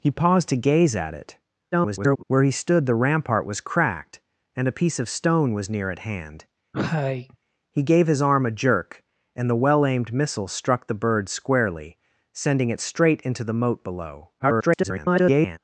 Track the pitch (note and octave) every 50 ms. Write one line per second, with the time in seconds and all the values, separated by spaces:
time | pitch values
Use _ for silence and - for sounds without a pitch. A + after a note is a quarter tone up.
0 | - D3 - - D#3+ F3 E3+ F#3 - - C3+ B2+ - C#3 D3 E3 F3 D#3 A2 F#2+
1 | D#2+ D#2 D#2 D2 - - - _ _ _ _ _ _ _ F3 F3 F3 G#2 G2+ G2
2 | G2+ C#3 C#3 - - _ C3 C3+ C#3 C#3 B2+ - - - F3 E3+ C#3+ B2 A#2 A2+
3 | B2 C#3 D#3 D#3+ C#3 - A2+ G2+ - G2 G#2 - _ - - E3+ E3 B2 F#2 D#2
4 | - _ - - _ _ _ _ _ _ _ B2+ B2+ C3 - - - E3+ - -
5 | B2 - - - - E3+ E3 E3 D3 B2+ G#2+ G2+ G2+ G2+ G#2+ G#2 F#2+ F#2+ F2+ -
6 | - A2 G#2 F#2 D#2 D2+ D#2 D#2+ - _ _ _ _ _ - - - - E3 D#3
7 | C#3 C3+ C3+ B2+ B2+ _ - _ _ _ _ _ _ _ _ D3+ C#3 C#3 E3 E3+
8 | E3+ D#3+ D#3 C3 C#3+ C#3+ C#3 C#3 C3 A#2 A2 G#2 - C3 A2+ F2+ E2+ _ - -
9 | _ _ _ _ _ _ _ A#2+ B2 A#2+ A#2+ A#2 B2 C#3+ D3 D3 D3 C3+ C3 B2
10 | A#2 A2+ A#2 C3 D3+ C#3+ - A2+ G2 F#2 - - - - B2+ A#2+ - - A2+ G#2
11 | A#2 A#2 A2+ G#2+ G2 F#2+ - - _ - C3+ B2+ A#2 G2+ E2+ D#2 D2+ D#2+ - _
12 | _ _ _ _ _ _ _ - - D3+ C#3 C3+ B2+ A#2 A2 - - - - -
13 | E3 D#3+ D#3 - - C3 A#2+ - A#2 A2 A2+ A2+ B2 A#2+ A2+ - _ F#2+ F2+ F2+
14 | E2 D#2 C#2+ D2 D#2+ _ _ _ - - A3 A3+ - E3+ E3+ - F#3+ F#3 F#3+ F#3+
15 | - F3 F3+ F3+ F3+ F3+ C#3 D3 D#3+ - E2 E2